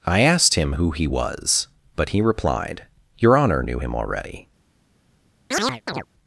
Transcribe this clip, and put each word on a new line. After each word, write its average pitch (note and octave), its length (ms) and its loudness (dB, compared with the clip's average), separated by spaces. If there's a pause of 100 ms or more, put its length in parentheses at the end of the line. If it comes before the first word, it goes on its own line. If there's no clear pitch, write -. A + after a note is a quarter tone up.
I F#2 160 2
asked E3 340 4
him D2+ 180 0
who E2 180 0
he D#2 160 -2
was, B1+ 600 -4 (300)
but D#2 120 -2
he G2+ 120 0
replied E2 600 -2 (340)
your A#2 180 6
honor G2+ 280 2
knew A#1+ 180 -4
him A#1+ 160 -6
already." G1+ 520 -8 (1800)